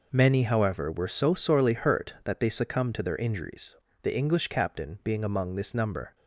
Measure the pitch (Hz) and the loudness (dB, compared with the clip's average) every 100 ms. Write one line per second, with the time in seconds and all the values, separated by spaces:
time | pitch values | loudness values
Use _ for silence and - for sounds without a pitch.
0 | _ 131 131 131 113 113 101 90 73 82 | _ 4 4 4 2 4 2 0 -4 -2
1 | 90 - 143 185 - 147 127 117 156 113 | -4 0 2 2 2 4 4 2 2 0
2 | - - - 95 113 - 120 - 123 110 | -2 -10 -6 0 0 0 -2 -2 -2 -2
3 | 90 82 117 101 - - - - _ _ | -4 -2 -2 -4 -6 -10 -14 -14 _ _
4 | - 120 143 165 - 139 92 - 71 92 | -4 -2 0 0 0 -2 -2 -4 -10 -6
5 | 113 107 107 98 90 95 98 120 110 76 | -4 -2 -2 -2 -2 -4 -4 -2 -2 -4
6 | - _ | -10 _